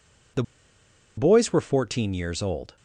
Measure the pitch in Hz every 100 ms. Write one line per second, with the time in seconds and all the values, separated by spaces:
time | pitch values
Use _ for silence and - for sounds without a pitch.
0 | _ _ _ - 120 _ _ _ _ _
1 | _ - 143 226 220 165 - 135 117 -
2 | 104 92 85 87 101 76 62 _